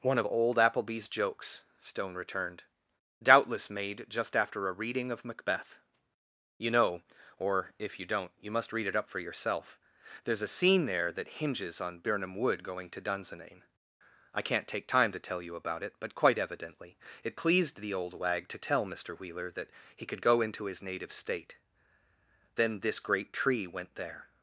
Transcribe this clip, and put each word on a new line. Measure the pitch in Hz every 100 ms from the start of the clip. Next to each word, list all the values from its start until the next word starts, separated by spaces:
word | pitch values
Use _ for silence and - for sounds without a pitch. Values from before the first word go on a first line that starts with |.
"One | 131 131
of |
old | 101 110 117 117
Appleby's | 113 127 107 113 104
jokes," | 110 101 - - - _ _
Stone | - - 98
returned. | 90 90 95 90 87 - _ _ _ _ _
"Doubtless | 113 135 - 113 -
made | 101 101 104 110
just | 113 113 117
after | 107 104 95
a |
reading | 92 113 127 127
of | 117
'Macbeth.' | 120 113 - 95 - - _ _ _ _ _ _ _ _
You | 113
know, | 120 104 87 _ - - _
or | 95 95 87 _
if | 104 -
you |
don't, | 90 104 92 _
you | 104
must | 113 -
read | 113 98
it |
up | 104 -
for | 95
yourself, | 85 - 110 90 - - _ _ - -
there's | - 107
a | 104
scene | - 180 190
there | 135 90 87
that | 87 90 -
hinges | 151 107 90 -
on | 90 87
Birnam | 110 104 92 95
Wood | 123 90
going | 92 92 90
to | -
Dunsinane. | 95 98 95 85 85 92 _ _ _ _ - _ _
I | 104
can't | - 113 -
take | 104 -
time | 127 113
to | 90
tell | - 92
you | 87 85
about | 85 82
it, | 98 _
but | 110
quite | - 139 110
evidently | 92 85 82 - 90 _ - -
it | 113
pleased | - 165 180 165 -
the | 104
old | 98 90
wag | 85 90 87 87
to | -
tell | - 139
Mister | 98 87 - 85
Wheeler | 92 85 90
that | 87 85 - - -
he | 113
could | 101
go | 120 117
into | 110 107 101
his | 92
native | 95 92 87
state | - - 90 80 - _ _ _ _ _ _ _ _ _
then | - 117 107
this | 110 -
great | - 101 104
tree | - 135 123 92
went | 90 90 -
there." | 87 80 - _